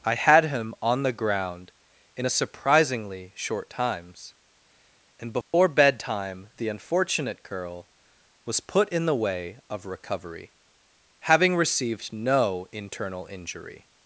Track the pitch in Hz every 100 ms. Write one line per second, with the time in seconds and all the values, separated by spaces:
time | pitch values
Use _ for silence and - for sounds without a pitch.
0 | - 120 - 160 156 135 110 - 117 127
1 | 135 117 110 101 92 90 90 _ _ _
2 | _ - 127 - 135 - 135 151 143 123
3 | 104 95 92 - - 107 - - 123 92
4 | 87 - - _ _ _ _ _ _ _
5 | _ _ 117 117 - 170 185 143 143 131
6 | - 104 98 92 101 - 110 104 - 175
7 | 180 - 131 101 - 95 90 87 - _
8 | _ _ _ _ - - - 185 202 170
9 | 165 131 107 90 87 113 _ 104 95 92
10 | - 95 87 82 90 _ _ _ _ _
11 | _ _ - 160 180 175 160 - 120 110
12 | - 110 117 135 110 92 92 107 101 -
13 | 98 92 85 98 87 - 85 - _ _